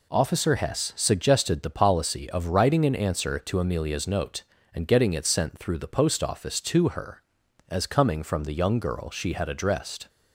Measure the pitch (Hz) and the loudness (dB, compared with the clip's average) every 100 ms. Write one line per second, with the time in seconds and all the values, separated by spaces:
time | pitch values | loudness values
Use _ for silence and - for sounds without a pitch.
0 | _ 101 135 170 160 123 76 - - - | _ 0 2 2 2 2 0 -4 -8 -4
1 | - 98 - 135 - 80 78 - 101 87 | 2 2 4 4 2 -2 -4 2 4 4
2 | 82 - 67 90 85 92 127 165 151 127 | 0 -6 -6 -6 0 2 4 4 2 2
3 | 98 90 - 71 - 95 90 85 78 73 | 0 0 -2 -4 -2 -2 0 -2 -2 -4
4 | 90 98 71 - _ _ _ - 82 123 | -2 -2 -4 -8 _ _ _ -8 4 4
5 | 117 78 - - 78 - - 80 71 - | 4 0 0 0 -2 -4 -4 -4 -2 0
6 | 156 - 69 - - - - 165 170 - | 2 2 -4 -6 -8 -8 0 2 2 -2
7 | - - _ _ _ _ _ 90 - - | -12 -16 _ _ _ _ _ -6 0 2
8 | 135 78 80 80 76 76 90 117 78 58 | 2 0 -2 -4 -2 0 2 2 -2 -6
9 | - - 90 80 76 71 95 90 - - | -8 -6 -6 -4 -6 -2 -2 -2 -4 -14
10 | - _ _ | -16 _ _